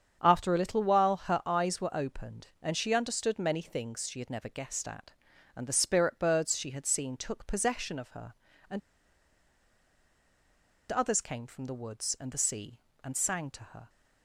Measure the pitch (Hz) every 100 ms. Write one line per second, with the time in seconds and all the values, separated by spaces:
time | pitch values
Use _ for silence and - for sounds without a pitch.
0 | _ _ 170 175 - 175 185 226 202 196
1 | 190 196 - 175 - 175 180 175 185 -
2 | 139 - 117 110 - _ - 165 220 226
3 | 240 - 226 214 165 160 - 143 117 113
4 | - 127 120 117 117 - 135 - - 107
5 | - _ _ - - - 123 - - 180
6 | 170 - 170 160 160 - 147 139 - -
7 | 135 127 - 226 - 202 - - - 139
8 | 123 117 117 - _ _ _ 196 _ _
9 | _ _ _ _ _ _ _ _ _ _
10 | _ _ _ _ _ _ _ _ - 233
11 | 247 214 - 120 120 - 131 123 117 110
12 | - - 131 - - 110 104 120 _ _
13 | 135 131 - 180 143 - 113 110 113 _
14 | _ _